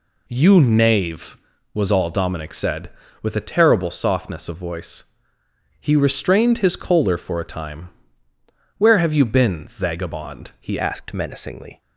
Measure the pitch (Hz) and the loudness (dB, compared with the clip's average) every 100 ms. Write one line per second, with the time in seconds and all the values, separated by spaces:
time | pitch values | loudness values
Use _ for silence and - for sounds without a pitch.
0 | _ _ _ 123 170 190 127 110 113 110 | _ _ _ 2 6 8 8 6 4 4
1 | 85 80 - - _ _ _ 107 98 98 | 0 -8 -14 -20 _ _ _ -4 2 2
2 | 85 92 92 90 78 - 98 78 92 - | 2 -2 -2 -4 -8 -4 -4 -4 -10 -18
3 | - _ 110 - - - 165 110 87 - | -20 _ -6 -6 -4 2 4 4 0 -4
4 | 110 - - 80 - 85 87 85 - - | -2 -2 -6 -8 -8 -8 -8 -8 -10 -14
5 | - _ _ _ _ _ _ _ - 151 | -18 _ _ _ _ _ _ _ 0 2
6 | 139 - - 196 240 233 185 - - 175 | 2 0 2 2 2 2 0 -2 0 0
7 | 107 85 - 85 82 82 76 76 87 _ | 2 -2 -4 -6 -6 -10 -10 -12 -16 _
8 | _ _ _ _ _ _ _ _ 226 208 | _ _ _ _ _ _ _ _ 2 4
9 | 165 151 123 127 120 80 73 - 87 85 | 2 2 2 4 2 0 -10 -6 -6 -4
10 | 90 80 73 65 - _ - 92 87 - | -6 -6 -10 -12 -16 _ -6 -4 -4 -6
11 | - 98 80 - - 62 - - _ | -8 -6 -6 -6 -10 -10 -16 -18 _